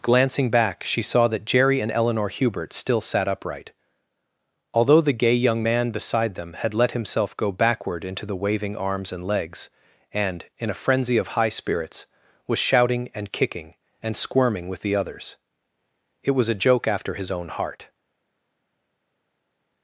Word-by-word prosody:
Glancing 130 +1 +3
back, 115 -5 +1
she - - -1
saw 120 -1 +5
that 110 -2 -5
Jerry 135 +3 +4
and 110 -1 -3
Eleanor 115 -3 0
Hubert 115 +1 -3
still - - +3
sat - - +2
upright; - - -6 1.0
although 135 +7 +6
the 150 -4 +2
gay 120 0 +3
young 120 -2 +1
man 120 +1 +1
beside 115 -1 +1
them 85 -1 -10
had 110 +5 -4
let 120 +3 +2
himself 110 -3 0
go 105 - -2
backward 95 -4 -1
into 95 +2 -7
the 100 -2 -5
waving 105 +2 -3
arms 95 0 -2
and 90 0 -8
legs, 90 -5 -2 0.4
and, 95 -5 -3
in - - -5
a - - -6
frenzy 130 -2 +2
of - - -1
high 110 -1 +1
spirits, 115 - -1 0.4
was - - 0
shouting 125 0 +3
and 105 -1 -9
kicking 80 -2 -3 0.3
and 110 -1 -4
squirming 110 -9 +1
with 95 -2 -9
the 100 -1 -1
others. 100 -2 -3 0.9
It - - +1
was 125 -4 +2
a 115 - +1
joke 125 +5 +3
after 100 -3 -2
his 95 -2 -2
own 90 -3 -5
heart. - - -7
110 Hz, 165 wpm, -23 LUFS, 100-120 Hz, 1.0 s, although